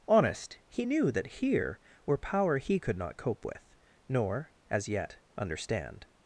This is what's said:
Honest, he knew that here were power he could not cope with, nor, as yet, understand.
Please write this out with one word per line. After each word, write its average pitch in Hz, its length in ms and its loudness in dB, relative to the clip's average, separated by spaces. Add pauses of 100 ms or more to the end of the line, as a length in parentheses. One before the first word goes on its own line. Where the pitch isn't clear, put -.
Honest, 175 500 4 (100)
he - 180 -4
knew 254 280 2
that 113 160 0
here 196 520 0 (260)
were 143 120 2
power 185 420 2
he 196 200 0
could 101 180 -2
not 90 200 -6
cope - 280 -4
with, - 300 -10 (340)
nor, 127 440 0 (180)
as 104 180 0
yet, 98 300 -4 (180)
understand. 80 720 -6 (180)